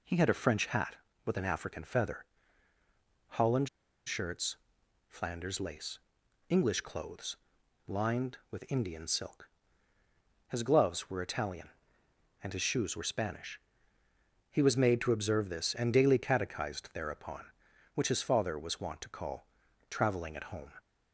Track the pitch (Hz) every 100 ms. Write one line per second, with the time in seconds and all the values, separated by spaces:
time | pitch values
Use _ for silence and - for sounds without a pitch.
0 | - 175 143 101 - 107 - 113 - -
1 | _ _ - 95 92 80 - - 80 127
2 | 92 71 - _ _ _ _ _ _ _
3 | _ _ _ - 113 127 139 _ _ _
4 | - - 87 87 - - _ _ _ _
5 | _ - 85 87 90 95 92 76 - -
6 | _ _ _ _ _ 180 131 92 - 82
7 | 80 87 - - _ _ _ _ - 98
8 | 110 120 127 127 _ 110 - 135 95 80
9 | 80 - - _ - _ _ _ _ _
10 | _ _ _ _ _ 123 117 151 98 85
11 | - 92 90 - 107 87 - _ _ _
12 | _ _ _ _ 98 92 - 131 98 -
13 | - - 107 78 - - _ _ _ _
14 | _ _ _ _ _ - 139 120 127 120
15 | 123 113 104 107 98 82 - - 120 117
16 | 139 127 - 127 101 - 73 71 - -
17 | 78 73 - 71 - _ _ _ _ -
18 | 139 131 - 123 90 76 80 - 87 78
19 | - - 80 65 _ _ _ _ _ -
20 | 110 95 82 76 - 87 67 - _ _
21 | _